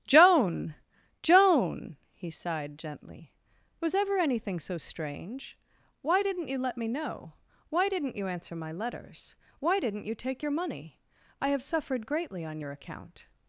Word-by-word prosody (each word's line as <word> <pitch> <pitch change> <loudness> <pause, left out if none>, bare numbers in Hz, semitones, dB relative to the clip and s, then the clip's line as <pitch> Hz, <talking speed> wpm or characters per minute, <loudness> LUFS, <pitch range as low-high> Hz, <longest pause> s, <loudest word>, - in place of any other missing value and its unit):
"Joan, 285 - +8 0.5
Joan," 335 - +6 0.2
he 175 - -8
sighed 155 -4 -5
gently; 155 -2 -11 0.5
"was 330 +2 -1
ever 400 0 +2
anything 235 - 0
so 175 +3 -4
strange? 165 - -7 0.4
Why 365 +5 +3
didn't 365 -5 -2
you 270 +1 -2
let 255 -2 -2
me 230 -1 -2
know? 280 +7 -5 0.4
Why 360 +4 +3
didn't 350 -10 -2
you 200 -2 -3
answer 175 -2 -6
my 160 -1 -6
letters? 220 +9 -7 0.2
Why 350 +7 +3
didn't 210 - -3
you 220 +2 -3
take 260 +5 -5
your 295 -1 -1
money? 285 - -5 0.4
I 275 - +2
have 280 -2 0
suffered 275 -7 -2
greatly 290 - -3
on 155 0 -7
your 145 -2 -7
account." 140 0 -13
250 Hz, 155 wpm, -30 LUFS, -, 0.5 s, Joan